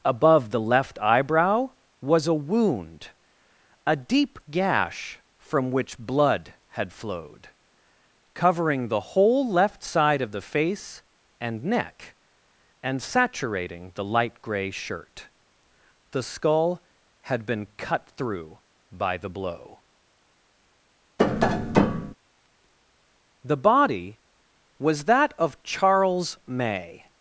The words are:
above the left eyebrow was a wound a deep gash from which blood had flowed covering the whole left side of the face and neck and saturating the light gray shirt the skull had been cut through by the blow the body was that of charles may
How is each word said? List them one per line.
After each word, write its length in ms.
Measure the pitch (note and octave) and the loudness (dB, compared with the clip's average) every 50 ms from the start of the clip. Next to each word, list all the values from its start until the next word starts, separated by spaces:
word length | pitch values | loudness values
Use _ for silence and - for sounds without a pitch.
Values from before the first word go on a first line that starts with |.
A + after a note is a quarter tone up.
| - | 0
above 460 | C3+ B2+ A2+ D3 D#3+ D#3+ D3+ B2 G#2 | 0 0 4 6 6 6 6 4 2
the 120 | A2+ A#2 | -2 -2
left 360 | A2 A2 A#2+ C3 C3 - - - | 2 4 2 2 2 0 -8 -2
eyebrow 680 | G#2+ G#2+ A2+ B2+ C#3 C3+ D#3 D#3+ E3+ F#3+ G#3 A#3 C4 C4 _ _ _ _ _ _ | 2 4 4 4 4 2 2 2 2 4 2 0 0 -4 _ _ _ _ _ _
was 240 | - C3+ D#3+ E3 C3+ | 0 2 2 2 4
a 80 | E3 E3 | 2 0
wound 760 | D3+ C#3+ D3 G3+ A#3 A3+ G3 C3+ G2 E2 D#2+ E2 D2+ - - _ _ _ _ _ _ _ _ _ _ _ _ _ _ _ | 0 0 0 2 2 2 2 2 -2 -6 -10 -16 -18 -20 -20 _ _ _ _ _ _ _ _ _ _ _ _ _ _ _
a 100 | D3 D#3+ | -2 -2
deep 440 | C#3+ B2 - A#3 C#4+ C#4+ - _ - _ - | -2 -2 0 0 0 0 0 _ -20 _ -6
gash 720 | C#3+ F3 F#3+ F#3+ C#3+ G#2+ F#2 E2+ - - - - - - _ _ _ | -2 0 0 2 2 2 2 0 -4 -12 -14 -14 -16 -18 _ _ _
from 320 | _ _ - - C#3+ B2+ B2+ | _ _ -2 0 0 0 2
which 300 | B2+ C3 B2 - - - | 0 -2 -2 -4 -10 -14
blood 560 | A#2 G#2 B2+ C#3+ D3 C#3 A2+ F2+ D#2+ - - _ _ _ | -8 -2 2 2 4 4 2 0 -4 -12 -20 _ _ _
had 220 | - - G#2 F#2 | -6 -6 -6 -6
flowed 580 | - - - G#2+ F#2 E2+ D#2+ C#2+ - - - - _ _ _ _ _ _ _ _ _ _ _ _ _ _ _ _ _ | -8 -10 -8 -6 -6 -6 -8 -12 -18 -20 -20 -20 _ _ _ _ _ _ _ _ _ _ _ _ _ _ _ _ _
covering 540 | - E3+ F3+ F3 E3+ E3+ D#3 C#3+ C3 B2 | 2 2 2 2 4 0 0 0 0 0
the 240 | G#2+ A2+ G#2 - - - | -2 -2 -2 -2 0 2
whole 340 | F#3+ G3 A3 B3 C#4 C4+ | 4 4 6 4 2 0
left 360 | A#3+ G3 F3 F#3+ G#3+ - - - | 2 2 2 2 2 0 -10 -16
side 360 | - - E3+ D3+ D3+ D3+ C3+ | -2 0 2 2 4 2 0
of 120 | B2+ G#2+ | -2 -4
the 100 | G2+ G2+ | -6 -10
face 600 | - - - D3+ D#3 E3+ G#3 F#3+ - - - - _ _ _ _ _ _ _ _ | -10 -4 -2 -2 0 0 -2 -6 -10 -18 -20 -20 _ _ _ _ _ _ _ _
and 240 | A#2+ A#2 A2+ G#2+ A#2+ | -8 -8 -6 -6 -4
neck 520 | F3+ A#3+ A#3 G2 - _ - - - _ _ _ _ _ _ _ _ _ _ _ _ _ _ | -2 -2 -2 -4 -6 _ -20 -20 -20 _ _ _ _ _ _ _ _ _ _ _ _ _ _
and 180 | - C3 C3+ C3 | -6 -6 -6 -6
saturating 920 | - - - B3 B3 B3 - - C#3+ A#2 G#2 F#2 F2+ E2+ F2 E2+ F2 F#2 - | -8 -2 0 0 0 0 -4 -8 -6 -4 -4 -4 -6 -8 -10 -14 -14 -14 -10
the 120 | - G2 | -8 -6
light 360 | G2+ A2 A#2 A#2+ A2+ _ _ | 0 0 0 0 0 _ _
gray 300 | - A2+ G#2+ G2 F#2+ G2 | -8 -6 -4 -4 -4 -6
shirt 560 | F#2+ - - - G#2 E2 - _ _ - - - _ _ _ _ _ _ _ _ _ _ _ _ _ _ _ _ | -8 -10 -10 -10 -10 -10 -12 _ _ -20 -20 -20 _ _ _ _ _ _ _ _ _ _ _ _ _ _ _ _
the 140 | - C3+ A#2+ | -8 -8 -6
skull 580 | - - - - D#3 D#3 D#3 D#3+ F3 F3+ E3 _ _ _ _ _ _ _ _ _ | -6 -10 -2 0 2 2 2 2 0 -2 -6 _ _ _ _ _ _ _ _ _
had 200 | - C3 A#2 G#2+ | -6 -4 -4 -2
been 220 | A2 A#2+ G#2 G#2 - _ | -4 -4 -6 -6 -10 _
cut 320 | - - - - - - - _ | -14 -6 -4 -4 -6 -6 -12 _
through 420 | - C#3 A#2 G2+ F2 D#2+ D#2 D#2+ _ _ _ _ _ _ _ | -8 -6 -6 -6 -6 -8 -12 -18 _ _ _ _ _ _ _
by 260 | F#2 F2+ G2 F#2 F#2 | -6 -4 -2 -2 -2
the 120 | F2 F#2+ F#2+ | -4 -6 -10
blow 540 | E2+ G2 F#2+ F2+ C#2+ C2+ C2 - - _ _ _ _ _ _ _ _ _ _ _ _ _ _ _ _ _ _ _ _ _ _ _ _ _ _ _ _ - - - - - - - - - - - - - - - - C6+ - - - _ _ _ _ _ _ _ _ _ _ _ _ _ _ _ _ _ _ _ _ _ _ _ _ _ - | -8 -6 -8 -8 -8 -10 -16 -20 -20 _ _ _ _ _ _ _ _ _ _ _ _ _ _ _ _ _ _ _ _ _ _ _ _ _ _ _ _ 0 0 0 2 0 0 0 0 -4 -6 0 2 2 2 2 0 -6 -8 -12 -16 _ _ _ _ _ _ _ _ _ _ _ _ _ _ _ _ _ _ _ _ _ _ _ _ _ -4
the 140 | B2 D3 C3+ | -4 -4 2
body 600 | B2 G#3+ A#3+ C#4 - F3 B2 F#2 F2 F#2+ G#2+ _ _ _ _ _ _ _ _ _ _ _ _ _ | 4 4 6 6 4 2 0 -4 -6 -10 -14 _ _ _ _ _ _ _ _ _ _ _ _ _
was 260 | C3+ D#3 D#3 D3 D3 | 0 0 0 2 2
that 300 | E3+ A#3 C4+ D4 D4 - - | 4 4 4 4 2 2 0
of 240 | E3+ D3+ - _ | -2 -2 -2 _
charles 760 | _ - - - G3 F#3+ F#3+ F#3+ F#3+ F#3+ F3+ F3+ F3 - - _ _ | _ -10 -2 2 4 4 6 6 4 4 2 0 -2 -4 -8 _ _
may 580 | - B2+ B2+ B2 A2+ G#2 F#2 F2 E2+ - - - _ _ _ | -6 -4 -2 0 0 -2 -4 -6 -12 -18 -20 -20 _ _ _